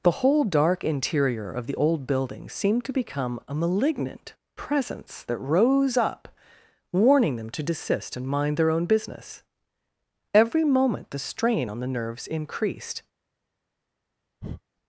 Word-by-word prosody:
The 175 Hz, +8 st, +3 dB
whole 285 Hz, +3 st, +4 dB
dark 175 Hz, -1 st, +2 dB
interior 135 Hz, -, 0 dB
of 125 Hz, -1 st, -6 dB
the 140 Hz, -, -3 dB
old 150 Hz, -3 st, +1 dB
building 135 Hz, -2 st, -3 dB
seemed 215 Hz, +5 st, 0 dB
to 265 Hz, -, -5 dB
become 135 Hz, -, -3 dB
a 140 Hz, -, -6 dB
malignant 185 Hz, -, -1 dB, 0.2 s
Presence 285 Hz, -3 st, -4 dB
that 120 Hz, -1 st, -4 dB
rose 250 Hz, -, +3 dB
up, 245 Hz, -, 0 dB, 0.6 s
warning 225 Hz, -, +5 dB
them 110 Hz, 0 st, -8 dB
to 150 Hz, -, -5 dB
desist 160 Hz, -4 st, -3 dB
and 130 Hz, +1 st, -6 dB
mind 145 Hz, +2 st, 0 dB
their 160 Hz, -1 st, +4 dB
own 165 Hz, +2 st, +1 dB
business; 220 Hz, +3 st, -2 dB, 0.9 s
every 230 Hz, +10 st, +6 dB
moment 265 Hz, -5 st, +2 dB
the 140 Hz, -, -5 dB
strain 225 Hz, -, -1 dB
on 105 Hz, +3 st, -7 dB
the 125 Hz, -, -4 dB
nerves 115 Hz, -2 st, -5 dB
increased. 155 Hz, -2 st, -4 dB
160 Hz, 135 wpm, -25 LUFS, -, 0.9 s, every